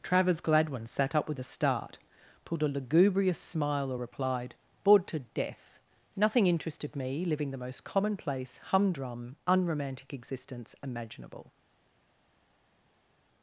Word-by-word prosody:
Travers 180 -2 +3
Gladwin 155 -7 +2
sat 135 +5 -1
up 150 0 +2
with 150 -3 -3
a - - -4
start, - - -1 0.5
pulled 165 -2 -3
a - - +4
lugubrious 175 +7 +4
smile 145 -4 -1
or 125 - -2
replied: 125 0 -4 0.3
"Bored 200 -2 +8
to 155 - -3
death 125 - -7 0.4
nothing 215 +1 +4
interested 160 -3 -1
me 135 +5 -3
living 150 -4 -1
the 135 - -6
most 125 +1 -8
commonplace, 170 -11 -2
humdrum, 135 -10 0
unromantic 150 -7 +1
existence 125 -2 -9
imaginable. 120 -4 -9
145 Hz, 120 wpm, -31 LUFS, 130-180 Hz, 0.5 s, Bored